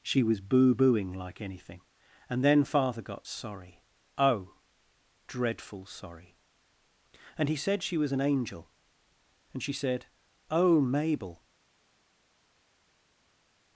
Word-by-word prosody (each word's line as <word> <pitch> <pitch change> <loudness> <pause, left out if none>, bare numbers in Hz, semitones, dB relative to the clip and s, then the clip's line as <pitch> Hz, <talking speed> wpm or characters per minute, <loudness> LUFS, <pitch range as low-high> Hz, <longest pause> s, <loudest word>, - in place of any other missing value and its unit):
"She 135 - +2
was 110 -3 +1
boo 130 +5 +5
booing 115 -8 +3
like 90 +2 -10
anything, 95 -3 -11 0.5
and 125 +1 -2
then 145 0 +7
father 130 -5 0
got - - -12
sorry 90 -4 -10 0.4
oh! 120 -9 +2 0.7
dreadful 115 -5 -5
sorry 85 -2 -15 1.0
and 150 -2 +1
he 155 - 0
said 195 +7 -1
she 180 -4 -2
was 145 -3 0
an 135 - 0
angel, 135 - -2 0.8
and - - -8
she 140 - -3
said" 130 -2 -3 0.4
"Oh, 165 -1 +5
Mabel!" 135 - -1
125 Hz, 115 wpm, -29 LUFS, 100-145 Hz, 1.0 s, then